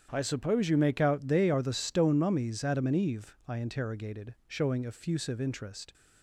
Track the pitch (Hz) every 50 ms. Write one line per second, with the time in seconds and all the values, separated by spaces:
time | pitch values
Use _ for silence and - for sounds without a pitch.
0 | _ - - 135 131 - 151 127 - 156 214 240 208 160 160 147 151 147 131 -
1 | 156 143 147 139 135 131 143 175 196 180 151 135 127 135 123 - - - _ 180
2 | 165 156 147 147 160 196 202 147 120 117 110 107 - 139 143 135 131 131 135 175
3 | 202 160 117 107 107 - - _ _ - 120 117 117 117 - 139 123 110 110 107
4 | 110 107 107 107 104 113 117 _ _ _ - - 156 135 127 127 123 120 113 -
5 | - 170 165 151 - - 123 113 131 135 127 - 110 98 101 - - - _ _
6 | _ _ _ _